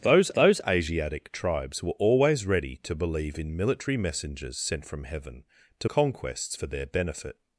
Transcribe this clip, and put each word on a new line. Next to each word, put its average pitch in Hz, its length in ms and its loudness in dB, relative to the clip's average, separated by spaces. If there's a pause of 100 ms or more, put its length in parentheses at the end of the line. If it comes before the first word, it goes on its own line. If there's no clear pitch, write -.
Those 165 320 6
those 180 340 6
Asiatic 80 640 0
tribes 71 500 -4
were 87 160 -2
always 127 480 4
ready 76 380 0
to - 100 -6
believe 78 460 -2
in 78 160 -4
military 127 420 -2
messengers 73 600 -6
sent - 280 -4
from 73 160 -10
heaven 67 420 -10 (360)
to 113 100 -2
conquests - 720 0
for - 120 -6
their 69 200 -6
benefit. 87 540 -4 (180)